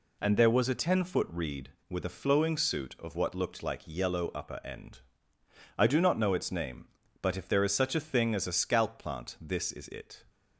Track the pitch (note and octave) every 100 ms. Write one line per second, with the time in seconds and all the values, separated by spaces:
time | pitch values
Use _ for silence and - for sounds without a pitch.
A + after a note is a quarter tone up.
0 | _ _ G#2 G#2 A#2 A#2+ B2 B2 E3+ F#3
1 | F3+ C3+ - E2+ D#2 C#2 - _ _ F2+
2 | F2 - C#3 C#3+ D#3+ D#3+ - D2+ C2 -
3 | E2 D#2+ F2+ F#2 F#2 - D#2 C#2 - D#2+
4 | F#2 F2+ F2 D2+ - - - B1 A1+ -
5 | _ _ _ _ _ - - - A2 D3
6 | F3+ B2 G#2+ F2+ - F#2 C#2 B1 - _
7 | _ _ F#2 F2+ - G2+ G2 - C3 D#3+
8 | - B2 A#2 G#2 F2+ - - A#2 A2+ -
9 | E2 C2 A#1 - D#2 F2+ - - - G1+
10 | - - - _ _